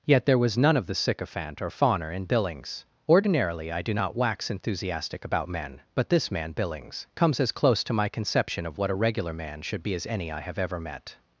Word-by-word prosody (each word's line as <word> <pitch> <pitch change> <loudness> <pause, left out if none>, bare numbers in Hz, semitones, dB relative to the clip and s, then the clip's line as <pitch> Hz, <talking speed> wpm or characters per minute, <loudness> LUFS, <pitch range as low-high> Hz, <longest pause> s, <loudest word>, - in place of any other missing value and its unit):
Yet 140 -3 +6
there 130 -3 +6
was 120 -3 +2
none 150 +4 +6
of 100 - -1
the - - -4
sycophant - - -2
or - - -2
fawner 80 -1 +2
in 95 +2 -5
Billings; 90 - -2 0.2
ordinarily 140 - +4
I 85 +1 -3
do 110 - -1
not 105 - -1
wax 120 -4 0
enthusiastic 95 -4 -4
about - - -1
men, 80 -7 -7
but - - 0
this - - +3
man 80 0 -4
Billings - - -5
comes 160 -6 +3
as 130 -5 +3
close 125 -8 +4
to - - -3
my 105 -2 +2
conception 105 -6 -1
of 80 0 -8
what 100 -1 +1
a 95 - 0
regular 100 -5 0
man 75 -2 -9
should 85 - -5
be 100 - -2
as 90 -1 -4
any 95 -8 -4
I 75 - -5
have 90 +3 -9
ever 90 -2 -2
met. 80 - -10
95 Hz, 220 wpm, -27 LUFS, 85-120 Hz, 0.2 s, Yet